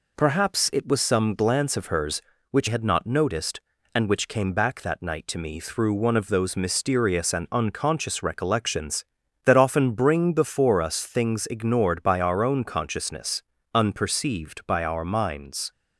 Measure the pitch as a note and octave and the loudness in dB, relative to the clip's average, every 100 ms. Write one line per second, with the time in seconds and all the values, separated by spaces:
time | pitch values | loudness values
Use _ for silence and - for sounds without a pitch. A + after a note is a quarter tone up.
0 | _ - D3 D#3+ G3+ - - C#3+ - C#3 | _ 0 2 2 0 0 0 -2 0 0
1 | - A2+ A2 G2 A2 C3 D3 A2 - E2 | 2 2 2 2 2 2 0 -2 -2 -2
2 | D2+ - _ _ _ C3+ A2+ A#2 A2 E2+ | -2 -6 _ _ _ 0 0 -2 2 0
3 | - C#3 D3 D#2+ - - _ _ _ A#2+ | 2 0 0 -2 -6 -10 _ _ _ -2
4 | G#2 G2+ - A2+ F#2+ F#2 A2+ - F#2 D#2+ | 2 2 0 -2 0 2 0 -2 -6 -4
5 | F2 D#2 - F2 D#2+ D#2+ - - A2 G#2 | -4 -6 -6 -8 -8 -8 -8 0 0 2
6 | A#2 A2+ G2 G2 F#2 - F#2 - - B2+ | 2 2 2 2 2 -2 -2 -2 0 2
7 | A2+ F2 - F2 E2+ A#2+ A2 - D3 D#3+ | 2 2 0 -4 -2 0 -2 0 -2 -2
8 | - - E2+ - F2+ A2+ - D#2+ D2+ - | -4 -4 -4 -4 -2 0 -2 -6 -4 -8
9 | - _ _ _ - B2+ C3 D3+ C3 G#2+ | -8 _ _ _ 4 6 6 4 0 2
10 | C3+ E3 F3 D#3+ D3 - C3 F#2+ D#2+ - | 2 4 2 2 0 2 4 4 0 -4
11 | - B2 A2+ A2 - A#2 A2+ A#2+ G2 E2+ | -4 -2 -2 -2 -4 -4 0 2 2 2
12 | G2 F#2 F2+ F#2 A#2+ C#3 A2+ - D#2 - | 0 2 2 2 0 -2 -2 -6 -6 -6
13 | - D2+ - - _ _ _ A#2 G#2+ - | -6 -8 -8 -8 _ _ _ 2 2 0
14 | G2+ - D3 G2 D#2 - - F2 E2 E2 | -2 -2 -2 -4 -6 -14 -4 -2 0 -2
15 | E2+ A2 G2 D2 C#2 - - _ _ | -2 -2 -2 -6 -10 -10 -10 _ _